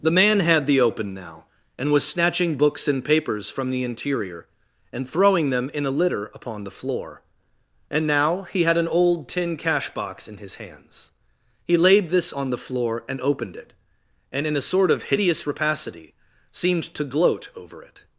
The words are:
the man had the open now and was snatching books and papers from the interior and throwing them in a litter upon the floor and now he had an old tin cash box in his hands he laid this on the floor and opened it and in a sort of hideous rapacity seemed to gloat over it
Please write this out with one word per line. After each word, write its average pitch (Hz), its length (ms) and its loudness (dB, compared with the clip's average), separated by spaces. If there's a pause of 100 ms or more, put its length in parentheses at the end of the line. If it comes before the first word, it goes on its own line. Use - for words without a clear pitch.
the 160 80 4
man 202 280 4
had 160 260 4
the 135 160 4
open 107 320 0
now 82 320 -14 (320)
and 143 140 -2
was 147 160 6
snatching 170 480 2
books 143 320 2
and 135 180 0
papers 147 460 0
from 131 180 -4
the 127 140 -2
interior 113 640 -4 (440)
and 127 160 -6
throwing 180 440 4
them 127 240 -2
in 147 100 -2
a 135 60 -2
litter 135 420 -2
upon 107 300 -8
the 101 80 -8
floor 101 500 -6 (680)
and 156 200 -2
now 151 360 0
he 180 200 -2
had 165 140 4
an 165 100 0
old 170 400 2
tin 170 300 -4
cash 151 340 -2
box 98 360 -8
in 107 120 -12
his 98 180 -10
hands - 560 -14 (540)
he 175 100 4
laid 180 360 6
this 180 200 2
on 139 220 -4
the 123 80 -2
floor 120 500 -4
and 135 120 -6
opened 127 360 -2
it - 160 -16 (580)
and 143 140 -4
in 151 100 -2
a 143 60 0
sort 185 300 4
of 127 120 2
hideous 170 460 2
rapacity 143 680 -2 (360)
seemed 180 320 0 (120)
to 151 100 -2
gloat 135 500 0
over 87 260 -14
it - 240 -20 (140)